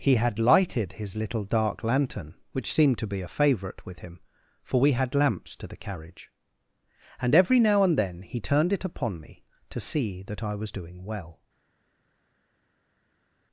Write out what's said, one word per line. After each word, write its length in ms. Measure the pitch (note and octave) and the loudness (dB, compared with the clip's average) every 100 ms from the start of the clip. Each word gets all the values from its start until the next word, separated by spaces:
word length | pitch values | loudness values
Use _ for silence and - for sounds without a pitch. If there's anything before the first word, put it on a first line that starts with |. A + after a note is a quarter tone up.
He 140 | - | 4
had 240 | A#2+ A#2 G#2 | 2 2 0
lighted 540 | A2+ E3 F#3 B2 F#2 | 4 4 4 -2 -4
his 220 | - G2+ | -6 -6
little 300 | G#2+ A2 A2+ | -4 -4 -4
dark 380 | G2+ A2+ A2 - | 0 0 0 -2
lantern, 500 | A2+ C3+ C#3 - D2+ - _ | 0 0 0 -4 -8 -14 _
which 200 | C#3 - | -2 2
seemed 240 | - D3 B2 | 4 4 2
to 100 | G#2 | -2
be 140 | G2 | -4
a 60 | F2+ | -6
favourite 580 | - D3 A2 F#2+ - | 0 2 2 -4 -10
with 140 | - F2+ | -12 -12
him, 200 | F2+ F2 - _ _ _ | -12 -14 -20 _ _ _
for 180 | - B2+ | -2 2
we 120 | C#3+ | 2
had 200 | B2+ B2+ | 2 0
lamps 420 | C#3+ C#3+ F#2 - - | 2 0 0 -4 -6
to 100 | F2+ | -8
the 80 | |
carriage; 560 | - - F2+ E2 - - _ _ _ _ _ _ _ - - | -10 -8 -8 -10 -16 -20 _ _ _ _ _ _ _ -20 -4
and 140 | B2 | 4
every 240 | D3 F#3 B3+ | 4 6 4
now 240 | A3 G#3 | 4 4
and 160 | F#3+ C3+ | 4 2
then 240 | F#2+ F2 | 0 -4
he 160 | F#2 A#2+ | -8 -6
turned 340 | - C#3+ F3 | 0 2 2
it 100 | G3 | 0
upon 380 | F3+ - A#2 E2+ | -4 -4 -4 -4
me 220 | - - _ _ _ | -12 -18 _ _ _
to 100 | B2 | 2
see 440 | - D3+ A2 F#2 | 2 4 0 -4
that 180 | F#2+ G#2 | -8 -6
I 140 | A2 | -4
was 160 | G#2 G#2+ | -4 -4
doing 340 | - F2 F2+ | -6 -10 -12
well. 380 | F#2+ G#2+ E2 D#2+ _ _ _ _ _ _ _ _ _ _ _ _ _ _ _ _ _ _ _ _ _ | -8 -8 -8 -16 _ _ _ _ _ _ _ _ _ _ _ _ _ _ _ _ _ _ _ _ _